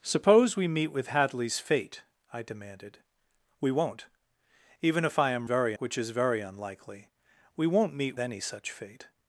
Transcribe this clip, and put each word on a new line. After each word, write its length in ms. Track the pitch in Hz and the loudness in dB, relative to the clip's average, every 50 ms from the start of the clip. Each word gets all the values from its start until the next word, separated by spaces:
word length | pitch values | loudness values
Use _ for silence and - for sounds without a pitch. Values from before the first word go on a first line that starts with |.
"Suppose 540 | - - - 151 - 196 208 226 254 233 - | -6 0 -2 4 6 8 8 8 8 6 0
we 120 | 196 185 | 0 0
meet 200 | 170 160 160 156 | 0 0 0 -2
with 200 | 156 147 139 127 | 0 -2 -4 -4
Hadley's 520 | - 127 147 139 135 - 123 120 117 - - | 0 2 2 2 2 2 -4 -4 -2 -4 -6
fate?" 440 | - - 160 131 - - - - - _ _ _ _ _ - | 0 0 0 0 0 -4 -14 -20 -20 _ _ _ _ _ -12
I 100 | 117 113 | -12 -10
demanded. 560 | - 113 104 101 101 98 98 104 104 - - _ _ _ _ _ _ _ _ _ _ _ _ | -10 -12 -14 -12 -16 -16 -16 -18 -20 -20 -20 _ _ _ _ _ _ _ _ _ _ _ _
"We 120 | - 135 | 0 0
won't. 360 | 131 147 165 139 113 113 - _ _ _ _ _ _ _ _ _ _ _ _ _ - _ | 2 2 0 -2 -4 -10 -18 _ _ _ _ _ _ _ _ _ _ _ _ _ -12 _
Even 240 | - 165 156 170 165 | 0 2 2 2 0
if 140 | 151 - - | 2 2 2
I 120 | 143 131 | 2 2
am 180 | 123 120 120 | 2 -2 -2
very 300 | 117 123 131 127 117 104 - | 0 0 2 2 0 -2 -4
which 200 | 131 117 - 135 | -6 -6 -4 -4
is 120 | 113 113 | -4 -4
very 300 | 113 120 123 127 120 110 | 0 0 2 2 2 0
unlikely 680 | 104 95 95 101 104 98 98 - - - 101 101 101 _ _ _ _ _ _ _ _ _ _ | -2 -6 -10 -10 -10 -10 -10 -12 -16 -18 -18 -18 -20 _ _ _ _ _ _ _ _ _ _
we 100 | - 160 | -2 0
won't 280 | 165 170 208 220 165 143 | 2 4 2 2 2 0
meet 220 | 139 139 131 127 123 | -4 -4 -4 -2 -4
any 200 | 123 123 113 95 | -6 -4 -6 -8
such 320 | - - - 104 - - | -8 -10 -10 -10 -12 -14
fate. 360 | - - 113 101 107 131 - - _ _ _ | -12 -12 -14 -16 -16 -20 -20 -20 _ _ _